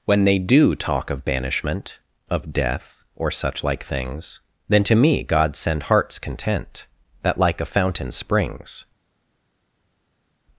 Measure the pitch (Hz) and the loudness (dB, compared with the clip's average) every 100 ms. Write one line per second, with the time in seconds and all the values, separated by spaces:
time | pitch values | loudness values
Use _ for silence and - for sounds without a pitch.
0 | - 101 98 98 92 135 127 78 - 69 | 2 4 4 4 4 6 6 2 -2 -2
1 | - 67 - 65 65 - 73 90 - - | -2 -4 -2 -2 -2 -4 -4 -4 -6 -18
2 | _ _ _ 87 78 71 64 65 - _ | _ _ _ -4 -2 -2 -2 -4 -8 _
3 | _ - 76 - 69 - 73 69 - 69 | _ -6 -2 -2 -2 -2 -4 -4 -4 -6
4 | 65 73 - - _ _ - 104 98 - | -4 -6 -8 -12 _ _ 0 2 4 4
5 | 151 123 - 78 78 71 - 78 - 107 | 4 2 0 2 2 0 -2 -2 2 0
6 | - - - 67 - 98 - - - _ | 0 -6 -6 -6 -2 -4 -6 -16 -18 _
7 | _ _ 92 - 90 - 80 101 92 90 | _ _ -2 2 0 0 -2 0 0 -2
8 | 65 - - 104 73 52 - - - _ | -4 -4 0 0 0 -8 -10 -12 -12 _
9 | _ _ _ _ _ _ _ _ _ _ | _ _ _ _ _ _ _ _ _ _
10 | _ _ _ _ _ | _ _ _ _ _